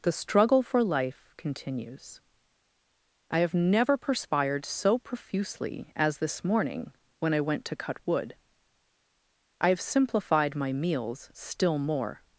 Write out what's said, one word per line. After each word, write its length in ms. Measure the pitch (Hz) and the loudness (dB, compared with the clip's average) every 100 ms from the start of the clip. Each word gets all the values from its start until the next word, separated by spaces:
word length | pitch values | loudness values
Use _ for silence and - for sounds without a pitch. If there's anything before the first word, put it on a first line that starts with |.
The 80 | 175 | 0
struggle 520 | - - 202 226 262 | -2 2 4 6 4
for 200 | 247 247 | 4 2
life 520 | 220 147 131 - _ - | 2 2 0 -6 _ -8
continues; 840 | 151 135 - 127 117 135 - - _ _ _ _ _ _ _ _ _ _ _ | -6 -6 -6 -6 -6 -14 -18 -20 _ _ _ _ _ _ _ _ _ _ _
I 100 | 165 | 0
have 120 | 170 | 2
never 460 | 175 175 208 240 277 | 2 4 4 4 2
perspired 680 | - 254 - 147 139 143 | 0 -4 0 0 2 -2
so 320 | - - 196 240 | -6 0 2 2
profusely 960 | - 247 - 190 202 - - - - | -2 -12 -6 -4 -4 -6 -8 -8 -10
as 240 | - 156 147 | 0 0 0
this 240 | 156 - | -6 -4
morning 520 | 175 220 143 78 - _ _ _ | 0 0 0 -6 -10 _ _ _
when 160 | 160 | 0
I 80 | 151 | 0
went 240 | 147 151 - | 0 -2 -4
to 100 | - | -8
cut 220 | - - - | -6 -6 -2
wood. 280 | 160 - - _ _ _ _ _ _ _ _ _ _ _ _ | -2 -2 -14 _ _ _ _ _ _ _ _ _ _ _ _
I 80 | 175 | 2
have 120 | 185 | 2
simplified 760 | - 277 262 214 - 156 147 147 | 0 0 2 0 2 2 2 -2
my 160 | 135 | -2
meals 560 | 135 170 143 113 127 - | -2 -2 -2 -4 -8 -14
still 440 | - - - 180 147 | -18 -14 0 0 2
more. 440 | 143 147 110 - _ | 0 -2 -4 -6 _